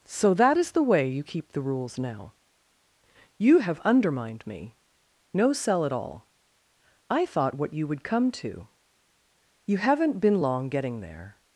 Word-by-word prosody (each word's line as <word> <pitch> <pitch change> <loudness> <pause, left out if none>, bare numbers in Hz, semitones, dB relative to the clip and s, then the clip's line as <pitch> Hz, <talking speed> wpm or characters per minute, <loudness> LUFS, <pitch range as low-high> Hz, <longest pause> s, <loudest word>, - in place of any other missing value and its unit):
"So 205 -3 +2
that 255 - +5
is 350 -1 +1
the 330 - +2
way 180 - +3
you 135 +2 -5
keep 160 +1 -10
the 145 - -5
rules 130 -3 -6
now 115 -6 -9 1.1
you 285 +10 +8
have 170 - -2
undermined 135 - +1
me! 105 +1 -14 0.6
No 230 +8 +3
cell 205 - 0
at 145 - -2
all. 125 - -8 0.8
I 350 - +1
thought 135 - -2
what 150 +3 -5
you 155 0 -4
would 150 -2 -6
come 240 +4 0
to. - - -11 1.0
You 200 -1 0
haven't 280 +5 +1
been 205 -4 +3
long 130 -1 -2
getting 130 -5 -5
there." 95 +3 -17
150 Hz, 160 wpm, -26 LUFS, -, 1.1 s, you